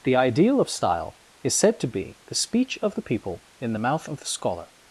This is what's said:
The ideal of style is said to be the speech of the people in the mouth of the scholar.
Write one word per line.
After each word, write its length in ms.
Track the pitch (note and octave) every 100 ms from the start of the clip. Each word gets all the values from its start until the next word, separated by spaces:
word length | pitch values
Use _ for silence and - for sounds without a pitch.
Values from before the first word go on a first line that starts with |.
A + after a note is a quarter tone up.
The 120 | -
ideal 440 | B2+ C3 A#2+ G#3+ C4+
of 100 | F3
style 500 | - G#2 E2+ D#2+ - _ _
is 100 | -
said 260 | - G#3 A3
to 80 | C#3
be 340 | G#2 - -
the 100 | -
speech 440 | - - A#3 B3+ -
of 140 | G#3
the 80 | G#3+
people 420 | - A2+ G2 F2 - -
in 140 | A#2+
the 60 | G#2+
mouth 300 | B2 D#3 -
of 120 | D3
the 80 | -
scholar. 420 | - A#2 F2 E2 _ _